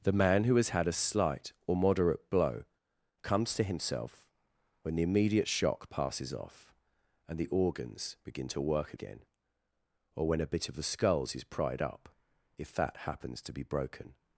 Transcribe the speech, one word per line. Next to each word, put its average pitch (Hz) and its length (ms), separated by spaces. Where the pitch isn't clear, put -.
The 101 80
man 98 340
who 123 100
has 117 140
had 85 180
a 85 60
slight - 600
or 90 80
moderate 92 560
blow 76 320
comes 104 340
to 113 80
himself 78 640
when 80 140
the 82 80
immediate 104 440
shock - 440
passes 67 420
off - 400
and 80 100
the 82 100
organs 76 760
begin - 240
to 67 120
work 76 360
again, 50 280
or 78 100
when 80 140
a 78 80
bit 80 220
of 64 60
the 76 80
skulls 76 520
is 64 80
pried 65 380
up, - 340
if 76 180
that - 240
happens 71 420
to - 120
be 65 100
broken. - 520